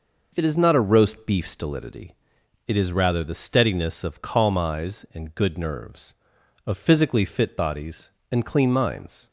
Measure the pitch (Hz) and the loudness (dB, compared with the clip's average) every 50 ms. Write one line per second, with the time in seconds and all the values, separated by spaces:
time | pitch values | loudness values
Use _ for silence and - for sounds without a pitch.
0 | _ _ _ _ _ _ _ - 160 160 151 165 170 170 156 135 107 95 110 113 | _ _ _ _ _ _ _ 0 0 2 2 4 4 6 6 4 4 6 6 6
1 | 107 101 - - - - 101 90 82 - - - 82 76 71 65 58 58 - - | 6 6 2 -8 -2 -2 0 0 0 -4 -8 -8 -6 -6 -6 -8 -10 -10 -14 -14
2 | 98 90 _ _ _ _ _ _ _ _ _ _ _ - 107 101 95 90 87 95 | -16 -16 _ _ _ _ _ _ _ _ _ _ _ -2 0 0 0 0 0 2
3 | 92 90 87 85 80 73 82 - - - - 123 117 113 92 90 82 82 - - | 2 2 2 0 -4 -4 -6 -8 -8 2 4 4 4 4 2 0 -2 -2 -4 -6
4 | - 82 - - - - - 120 110 104 98 90 85 80 78 78 80 92 101 - | -8 -8 -8 -8 -14 -2 2 2 2 4 2 0 0 -2 -2 -4 -6 -6 -8 -12
5 | - _ _ 82 80 80 - - 104 95 78 90 85 78 73 60 58 - - - | -16 _ _ -12 -12 -12 -2 -2 -2 0 0 -4 -6 -6 -6 -8 -10 -14 -16 -16
6 | - - _ _ _ _ _ _ _ _ _ _ _ - 98 - - - 165 151 | -16 -16 _ _ _ _ _ _ _ _ _ _ _ -6 -6 -4 2 2 4 4
7 | 156 139 - 113 98 - - - 117 - - - 85 78 76 73 73 80 78 - | 4 2 2 0 0 0 0 -2 -2 -2 -2 -4 -4 -2 -4 -6 -8 -10 -12 -14
8 | - - _ _ _ _ 123 120 117 - - 147 135 127 127 131 127 87 58 50 | -16 -20 _ _ _ _ -2 -2 -2 0 0 2 2 2 2 0 0 -2 -4 -8
9 | 50 - - - - _ | -12 -16 -18 -18 -18 _